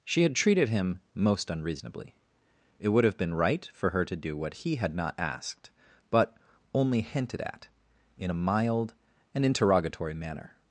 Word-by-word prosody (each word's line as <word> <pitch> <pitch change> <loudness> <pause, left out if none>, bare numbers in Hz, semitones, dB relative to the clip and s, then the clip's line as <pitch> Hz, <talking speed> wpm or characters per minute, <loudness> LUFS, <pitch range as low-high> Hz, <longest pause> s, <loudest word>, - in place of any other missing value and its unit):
She 170 - +3
had 165 -6 +3
treated 195 - +5
him 95 -4 -1
most 100 -2 +2
unreasonably. 80 -6 -7 0.6
It 105 - 0
would 120 +3 +6
have 110 -4 +4
been 85 -3 -2
right 85 0 +1
for - - 0
her 90 -1 +2
to 95 - -6
do 80 -2 -6
what 75 0 -6
he 165 -2 -2
had 95 - -2
not 85 -2 -3
asked, - - -5 0.4
but - - +4 0.4
only 130 -4 +3
hinted 125 0 -4
at - - -9 0.5
in 90 - -5
a 90 - -1
mild 110 +6 +1 0.4
and 140 0 +1
interrogatory 90 -10 +3
manner. 80 -1 -10
95 Hz, 170 wpm, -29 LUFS, 85-115 Hz, 0.6 s, would